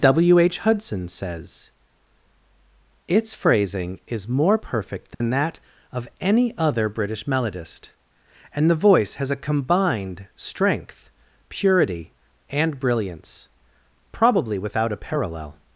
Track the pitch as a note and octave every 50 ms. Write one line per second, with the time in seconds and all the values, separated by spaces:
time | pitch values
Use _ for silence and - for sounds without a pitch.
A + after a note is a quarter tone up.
0 | - D#3+ C3+ D#3+ F3 F3 F3 F3 E3+ F3 - - - A3 A3+ G3+ - - G#2+ F#2
1 | F2+ E2+ - - G2+ F2+ E2+ E2 F2 E2+ - - - - _ _ _ _ _ _
2 | _ _ _ _ _ _ _ _ _ _ _ _ _ _ _ _ _ _ _ _
3 | _ - E3+ A3 A3+ - - - - F3 B2+ G#2+ G#2 F#2 G2 F#2+ F2+ F2+ F#2 -
4 | _ - A#2+ A2 F#2+ G#2+ B2 C3+ D3+ F3+ G#3+ G#3+ - - - A2+ G2 - G2+ F#2
5 | _ _ - _ A#2+ A#2 B2 C3+ D3 E3 - - _ _ _ _ _ _ - B2+
6 | A#2+ - _ _ F3+ F#3 G#3+ A#3+ B3 A#3 A#3 - D#3+ D#3 B2 A#2 A2 G#2+ G#2 -
7 | G#2 G2+ A2 - - C#3 C3+ C3 B2 G#2+ F2 F2 E2 - - - - - _ _
8 | _ _ _ _ _ _ _ - - - - C#3+ D3+ E3 E3+ D#3 F3+ G#3 F#3 B2
9 | G#2 - - - C#3 C3 C#3 C3+ - D3 D3 D3 C3 C3 F3 F#3+ G3 F3+ B2+ G#2
10 | G2 F#2+ F2+ F2 F#2+ - _ - - - - - F#3+ G3+ D#3 F2+ - - - -
11 | _ - _ _ _ _ _ _ _ _ - - - F#3+ F#3+ F#3 D#3+ G2+ F2+ E2+
12 | D#2+ - _ _ _ _ _ _ _ _ - C#3+ D#3+ E3 D3 B2+ C3 B2 A#2+ A#2
13 | G#2 F#2+ E2+ D#2+ - - - - - _ _ _ _ _ _ _ _ _ _ _
14 | _ _ - - A3 B3 A3 F#3+ C3 A2 G#2+ F#2+ F#2+ G#2 - A#2 A2+ A2+ G#2+ -
15 | - - D3+ D3+ A2+ E2+ E2 D#2+ D#2 D2+ - _ _ _ _